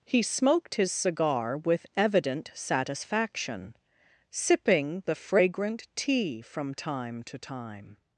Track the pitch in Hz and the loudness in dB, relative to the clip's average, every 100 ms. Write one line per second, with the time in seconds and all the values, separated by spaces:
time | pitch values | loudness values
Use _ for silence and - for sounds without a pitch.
0 | - 247 214 - 262 339 - - 185 - | 2 0 2 2 4 4 0 0 0 2
1 | 190 160 156 131 113 143 165 170 - - | -2 2 2 2 0 -2 2 0 0 0
2 | 214 196 135 135 - - - 139 131 143 | 2 2 2 -4 -6 -14 -2 0 0 -6
3 | - 214 226 - - 107 95 - _ _ | -4 -2 -2 -6 -6 -8 -10 -16 _ _
4 | _ _ _ - - 349 - 170 143 180 | _ _ _ -8 2 2 4 4 2 -4
5 | 175 156 - 185 185 180 208 226 - - | -4 -6 2 4 4 2 -4 -4 -8 -6
6 | - 262 185 113 117 - 139 135 160 135 | 0 0 0 -4 -8 -6 -6 -4 -4 -4
7 | 120 117 117 131 - 131 117 104 104 104 | -4 -8 -10 -14 -10 -10 -10 -12 -16 -20
8 | _ | _